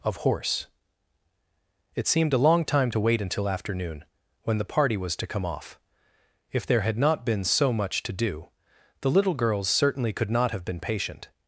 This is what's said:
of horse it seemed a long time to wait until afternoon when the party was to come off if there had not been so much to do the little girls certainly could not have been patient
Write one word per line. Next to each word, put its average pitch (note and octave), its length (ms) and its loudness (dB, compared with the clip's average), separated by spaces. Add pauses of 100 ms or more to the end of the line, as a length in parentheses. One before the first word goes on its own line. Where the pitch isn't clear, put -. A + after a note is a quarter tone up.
of G2+ 140 -2
horse - 500 0 (1300)
it - 140 -2
seemed D#3+ 260 2
a C3 40 4
long D#3+ 260 4
time C3 280 2
to A2+ 100 0
wait A2 220 2
until G2+ 280 -2
afternoon F2+ 560 -4 (380)
when A2 160 0
the G#2 60 -2
party C3+ 300 0
was F#2 220 -4
to - 100 -6
come F#2+ 180 -2
off D2+ 340 -8 (720)
if B2 140 -2
there A#2+ 160 2
had G#2 160 0
not C#3+ 280 0
been G#2 180 0
so C3 300 2
much G#2+ 300 -2
to G#2 100 -6
do F2+ 360 -4 (520)
the C3+ 100 2
little F#3+ 220 2
girls A2 360 0
certainly C3+ 440 0
could G2+ 160 -2
not A#2+ 220 2
have F2+ 140 -6
been F2+ 140 -4
patient - 500 -6 (180)